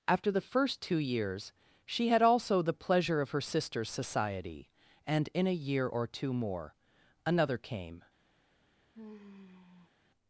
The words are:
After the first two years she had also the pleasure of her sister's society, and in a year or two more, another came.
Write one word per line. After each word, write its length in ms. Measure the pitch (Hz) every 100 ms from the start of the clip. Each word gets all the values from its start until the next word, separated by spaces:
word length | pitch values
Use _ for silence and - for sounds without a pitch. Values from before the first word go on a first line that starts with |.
| -
After 240 | 180 208
the 100 | 190
first 400 | - 254 269 -
two 180 | - 165
years 540 | 139 120 101 95 - _ _ _
she 240 | - - 233
had 140 | 226
also 400 | 233 240 - 190
the 100 | 165
pleasure 480 | 156 - 180 160 156
of 100 | 139
her 120 | 147
sister's 480 | - 160 - 120 110
society, 800 | - 123 - 107 98 87 76 - _ _ _ -
and 220 | 156 147
in 120 | 165 185
a 80 |
year 320 | 180 139 139 127
or 200 | 120 117
two 260 | - 139
more, 420 | 123 110 90 76 _ _ _ _ _ -
another 320 | 170 147 120
came. 460 | - 104 85 87 _ _ _ _ _ _ _ _ _ 220 214 214 202 196 190 185 180 180 170 _ _ _